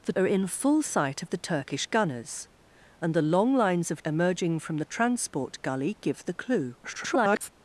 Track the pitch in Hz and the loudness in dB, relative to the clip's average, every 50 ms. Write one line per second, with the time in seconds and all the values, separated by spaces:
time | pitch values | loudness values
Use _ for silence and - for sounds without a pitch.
0 | - - 196 190 185 180 202 190 196 175 - - - 277 294 311 294 - - 196 | -4 -2 0 0 2 2 2 2 0 0 -4 0 2 4 4 4 2 2 0 0
1 | 147 135 135 - 175 - - 180 - - 180 143 135 - - 131 - - - 226 | 0 0 -2 -6 -6 -6 -6 -6 -4 -2 -2 -2 -2 -4 -6 -6 -4 0 0 2
2 | 214 165 131 120 117 - - - - _ _ _ _ _ _ - - - - - | 2 2 -2 -6 -8 -10 -12 -12 -14 _ _ _ _ _ _ -20 -20 -20 -10 -4
3 | - 165 160 170 151 156 165 185 214 254 269 262 220 185 180 175 170 - 170 - | -2 2 2 2 4 4 4 4 4 4 4 4 4 4 4 2 0 -2 -4 -4
4 | - 160 151 160 175 180 185 - 190 165 165 156 - - 165 147 156 _ - - | -4 -2 0 2 2 2 2 0 0 0 0 -2 -2 -4 -4 -4 -4 _ -2 0
5 | 233 247 247 233 - - - 151 127 - - - - 151 131 131 135 180 214 _ | 2 2 2 0 -4 -4 -4 -4 -4 -4 -8 -6 -4 -4 -2 -2 -2 -4 -4 _
6 | - 156 135 - - - 175 - - - 254 196 139 123 120 _ - - - - | -2 -4 -4 -2 -6 -8 -8 -8 -2 -2 0 0 0 -4 -8 _ -14 -12 -12 -8
7 | - - - 269 220 202 208 - - - _ _ | -6 0 2 4 4 4 4 2 0 -12 _ _